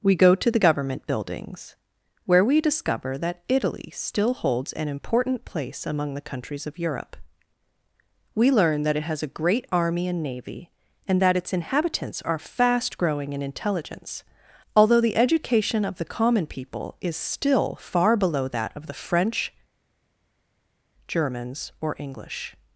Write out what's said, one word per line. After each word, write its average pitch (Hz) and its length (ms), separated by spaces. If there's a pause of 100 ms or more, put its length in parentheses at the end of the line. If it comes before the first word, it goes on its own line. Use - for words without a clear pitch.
We 196 120
go 180 180
to 185 160
the 220 100
government 151 500
buildings, - 680 (500)
where 180 200
we 294 160
discover 139 580
that 170 300
Italy 247 440
still 220 400
holds 131 400
an 151 140
important 240 580
place - 400
among 147 300
the 139 60
countries 143 460
of 147 120
Europe. 165 380 (1160)
We 233 160
learn 165 340
that 151 120
it 151 80
has 156 220
a 135 100
great 180 380
army 175 340
and 175 160
navy, 127 480 (380)
and 185 120
that 185 160
its - 160
inhabitants - 720
are 165 160
fast 247 580
growing 147 360
in 139 100
intelligence, - 800 (540)
although 214 240
the 226 160
education 240 680
of 190 120
the 170 80
common 226 420
people - 540
is 165 160
still - 640
far 190 340
below 160 320
that 117 300
of 151 100
the - 140
French, 185 520 (1600)
Germans, 127 720
or 156 180
English. - 560 (220)